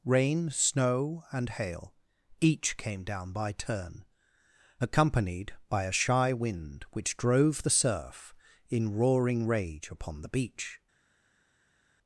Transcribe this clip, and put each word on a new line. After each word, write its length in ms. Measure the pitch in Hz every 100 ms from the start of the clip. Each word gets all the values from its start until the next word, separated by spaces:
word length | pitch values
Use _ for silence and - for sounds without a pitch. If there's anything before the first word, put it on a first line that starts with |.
Rain, 460 | - 127 135 160 165
snow 720 | - - 139 127 127 143 165 -
and 180 | 131 120
hail, 440 | - 98 82 - _ _ _ _ -
each 360 | 160 147 -
came 280 | - 113 98
down 280 | 92 101 92
by 200 | 98 107
turn, 520 | 101 - 107 87 - - _ _ _ _ _ _ _
accompanied 760 | 123 - 156 127 95 87 104 - -
by 140 | 104
a 80 | 95
shy 420 | - - 127 127
wind 520 | 123 117 90 76 71 -
which 260 | 110 - -
drove 440 | 123 127 151 147
the 80 | -
surf 640 | - 131 92 62 - - - - - _
in 280 | 120 110
roaring 500 | 104 123 131 123 120
rage 460 | 113 113 87 78 -
upon 300 | 85 - 76
the 80 | 82
beach. 520 | 131 120 - - - _ _ _ _ _ _ _ _ _ _ _ _